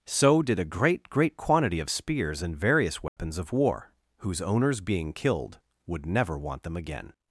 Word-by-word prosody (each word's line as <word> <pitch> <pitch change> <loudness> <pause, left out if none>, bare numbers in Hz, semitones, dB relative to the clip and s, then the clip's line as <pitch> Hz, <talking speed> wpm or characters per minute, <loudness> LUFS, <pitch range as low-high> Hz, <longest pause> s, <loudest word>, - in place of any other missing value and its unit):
So 145 +3 +6
did 120 -10 0
a 90 - -1
great 145 - +1
great 155 +2 +2
quantity 150 - +3
of 75 - -6
spears 80 - -2
and 85 -3 -5
various - - +2
weapons 80 -1 -8
of 90 +1 -7
war, 135 +1 +1 0.3
whose 90 -4 -4
owners 120 +4 +1
being 90 -6 -3
killed - - -2 0.3
would 85 -4 -7
never 90 - 0
want 70 -1 -8
them 85 0 -7
again. 80 -5 -10
90 Hz, 180 wpm, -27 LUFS, -, 0.3 s, So